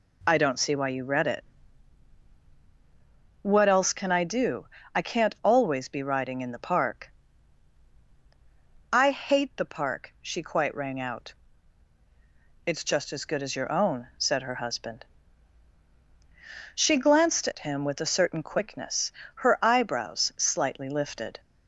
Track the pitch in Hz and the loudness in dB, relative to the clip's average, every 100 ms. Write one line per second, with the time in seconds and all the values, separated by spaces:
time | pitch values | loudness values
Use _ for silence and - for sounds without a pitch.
0 | _ _ - 160 147 127 - 143 135 131 | _ _ 2 4 4 2 -2 0 -2 -4
1 | 127 143 151 107 - - - - - _ | -2 0 0 -2 -8 -20 -20 -20 -20 _
2 | - - - - - - - _ _ - | -20 -20 -20 -20 -20 -20 -20 _ _ -20
3 | _ _ _ _ 202 208 202 190 185 - | _ _ _ _ 2 6 6 6 4 -2
4 | 190 175 175 233 220 117 - - - 185 | 0 0 0 0 -2 -2 -10 -20 -6 -6
5 | - 233 214 - 196 247 208 135 127 147 | -2 0 0 2 4 4 4 0 -4 -6
6 | 139 135 131 131 123 120 - 180 127 - | -2 -2 -2 -6 -8 -8 -2 0 0 -4
7 | - _ _ _ _ _ _ _ - - | -18 _ _ _ _ _ _ _ -20 -20
8 | _ - _ _ _ _ _ - _ 233 | _ -20 _ _ _ _ _ -20 _ 2
9 | 277 269 - 277 277 - 180 - 139 92 | 4 2 2 2 2 -4 -8 -4 -4 -4
10 | - _ - 180 156 175 143 - 139 131 | -10 _ -10 -8 -4 -2 0 -2 -6 -6
11 | 127 117 - - - _ _ _ _ _ | -6 -8 -12 -20 -20 _ _ _ _ _
12 | _ _ _ _ _ _ - 160 - 151 | _ _ _ _ _ _ -6 -4 -2 -2
13 | - 143 - 151 139 139 131 156 202 127 | -2 -10 -6 -6 -4 -6 -2 0 0 0
14 | 120 - - 135 120 123 120 - 117 113 | -8 -4 0 0 -2 -6 -6 -6 -10 -14
15 | - _ _ _ _ _ _ _ _ _ | -20 _ _ _ _ _ _ _ _ _
16 | _ _ _ - - - - - - 294 | _ _ _ -20 -18 -18 -14 -2 2 4
17 | 294 294 330 - - - 151 143 143 143 | 6 6 6 2 -2 -4 -4 -2 -2 -2
18 | 160 - 180 160 - 170 208 - - - | -2 2 2 0 -2 -4 -4 -10 -6 -4
19 | - - - - 254 - 220 247 233 127 | -4 -8 -20 0 2 4 4 4 2 -4
20 | 101 - - - - - 135 - 135 147 | -6 -4 -4 0 -2 0 -2 -4 -4 -2
21 | 143 - 110 - _ _ | -2 -6 -10 -10 _ _